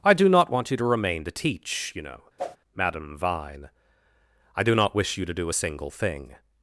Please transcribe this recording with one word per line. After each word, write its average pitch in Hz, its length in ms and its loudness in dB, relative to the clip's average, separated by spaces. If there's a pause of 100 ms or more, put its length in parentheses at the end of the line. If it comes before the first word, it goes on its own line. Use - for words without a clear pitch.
I 202 120 8
do 190 120 6
not 180 220 6
want 123 220 -2
you 131 60 -2
to 117 80 -2
remain 98 400 0
to 85 60 -6
teach, - 640 -6
you 85 60 -8
know, 69 200 -14 (520)
Madame 78 440 -4
Vine; 73 500 -6 (880)
I 101 80 0
do 117 100 4
not 107 220 4
wish - 220 0
you 92 80 -4
to 87 80 -6
do 85 160 -4
a 85 40 -4
single 76 380 -4
thing. 71 460 -6 (280)